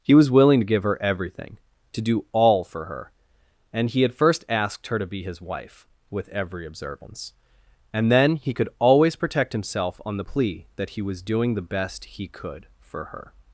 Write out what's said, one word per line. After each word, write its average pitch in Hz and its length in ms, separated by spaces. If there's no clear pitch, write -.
He 139 100
was 147 180
willing 135 280
to 110 60
give 104 180
her 104 180
everything, 95 560
to 117 80
do 110 300
all 113 320
for 82 220
her. - 260
And 117 180
he 127 120
had 123 120
first 156 360
asked 107 380
her 117 100
to 101 80
be 92 180
his 90 180
wife, 82 440
with 98 200
every 92 360
observance. - 680
And 113 180
then 139 260
he 139 160
could 120 160
always 143 360
protect 151 380
himself 98 520
on 104 120
the 98 60
plea 95 580
that 98 140
he 110 100
was 95 220
doing 110 320
the 101 60
best 95 440
he - 220
could - 400
for - 240
her. - 300